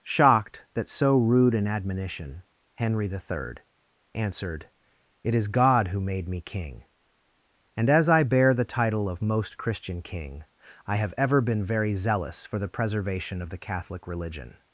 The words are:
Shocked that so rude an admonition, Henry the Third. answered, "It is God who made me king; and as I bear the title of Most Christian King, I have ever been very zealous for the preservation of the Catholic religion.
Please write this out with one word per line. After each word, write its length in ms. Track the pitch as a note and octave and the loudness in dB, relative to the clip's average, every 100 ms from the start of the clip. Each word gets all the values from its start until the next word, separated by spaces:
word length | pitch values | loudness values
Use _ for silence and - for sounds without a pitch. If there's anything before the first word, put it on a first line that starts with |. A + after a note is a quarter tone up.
Shocked 600 | - - C#3+ A2+ - - _ | -4 4 6 6 2 -18 _
that 160 | - G#2+ | -6 -6
so 260 | - C#3 | 0 4
rude 380 | C3+ A2+ B2 B2 | 4 4 6 4
an 140 | A2+ G#2 | 4 0
admonition, 760 | G#2+ F#2+ F#2+ F#2+ - D2 E2 _ _ _ | -2 -4 -4 -6 -8 -12 -12 _ _ _
Henry 320 | - A2+ A2 G#2 | -4 -2 0 -2
the 120 | F#2+ | -4
Third. 420 | - E2 A#1+ - _ _ _ _ _ | -6 -6 -6 -10 _ _ _ _ _
answered, 540 | - G#2 - F#2 D#2+ - _ _ _ _ _ | -4 -4 -4 -6 -8 -10 _ _ _ _ _
"It 100 | A#2 | 0
is 140 | A2+ G#2 | 0 0
God 420 | B2 B2+ B2 F#2+ | 4 4 4 2
who 120 | G2 | -2
made 260 | F#2+ F#2+ F2 | -2 -4 -4
me 140 | F2+ | -6
king; 440 | - G#2 D#2 A#1 - _ _ _ _ _ _ _ _ - | -6 -10 -8 -14 -20 _ _ _ _ _ _ _ _ -2
and 100 | A#2 | 4
as 220 | D#3 D#3+ | 4 6
I 140 | D#3+ | 4
bear 300 | C3 C3 C3 | 4 4 4
the 120 | B2 | 4
title 420 | A#2 - A2+ G#2+ G2+ | 0 0 0 0 -2
of 140 | F2 | -2
Most 360 | G#2+ A2 G#2 - | 0 0 -2 -6
Christian 440 | - G#2+ - F2 | -6 -4 -6 -8
King, 420 | - F2 D2 C#2 - _ - - | -8 -10 -10 -12 -16 _ -20 -18
I 120 | - G#2 | -4 -2
have 160 | G#2 - | -2 -2
ever 260 | C3+ C#3 | 2 2
been 220 | A#2 G#2+ | 2 0
very 300 | F#2+ A2 G#2+ | 0 0 0
zealous 500 | G2+ G#2 G#2 C#2+ - | 0 0 0 -2 -10
for 160 | - G#2+ | -8 -6
the 120 | G2 | -6
preservation 720 | - A2+ G#2 G2 F#2 - F2+ | -2 -2 -2 -2 -4 -6 -8
of 120 | E2+ | -8
the 80 | F#2 | -10
Catholic 460 | - F#2 - F2+ | -8 -8 -8 -12
religion. 520 | - F2 E2 D#2+ A#1+ - _ | -8 -6 -6 -10 -14 -20 _